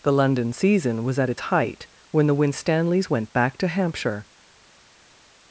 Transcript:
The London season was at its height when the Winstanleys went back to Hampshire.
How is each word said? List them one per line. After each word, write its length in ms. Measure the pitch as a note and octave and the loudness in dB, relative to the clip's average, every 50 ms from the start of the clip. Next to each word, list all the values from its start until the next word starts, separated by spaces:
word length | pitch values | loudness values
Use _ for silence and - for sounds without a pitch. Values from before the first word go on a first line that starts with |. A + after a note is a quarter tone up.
| - | 0
The 80 | D3 | 2
London 400 | C#3 C#3 C3+ C3+ C3+ B2+ A#2 A#2 | 2 4 2 2 2 0 -2 -4
season 540 | A#2 - - G3 G#3 G3 C#3+ B2 A2+ A2+ A#2 | -2 0 2 4 4 2 2 0 -2 -2 -2
was 160 | C3 C3 C#3 | -2 0 0
at 120 | C3 B2 | 0 -2
its 120 | A#2+ - | -2 -6
height 480 | - - F#3+ D#3+ B2+ - - - - - - _ - _ | -4 -2 0 0 0 -2 -6 -12 -18 -20 -20 _ -14 _
when 160 | - D#3 D3 | 0 2 2
the 80 | D3 C#3+ | 2 2
Winstanleys 760 | C#3+ D3 C#3+ C#3 - - - D#3+ D#3+ E3 E3+ F3 F#3 F#3+ - | 2 2 0 0 -2 -2 0 0 0 2 2 0 0 0 0
went 220 | C#3 A#2 G#2+ - | -2 -2 -2 -2
back 260 | _ B2 A#2+ C3 - - | _ 0 0 0 -2 -4
to 80 | F#3 | -4
Hampshire. 600 | F3+ D#3+ G3 F#3 E3+ D#3 - - A#2+ G#2 G#2 G#2+ _ _ _ - _ _ _ _ _ _ _ _ _ _ _ _ _ _ _ _ _ _ _ _ _ | -2 -2 -2 -2 -2 -4 -4 -6 -6 -6 -6 -12 _ _ _ -20 _ _ _ _ _ _ _ _ _ _ _ _ _ _ _ _ _ _ _ _ _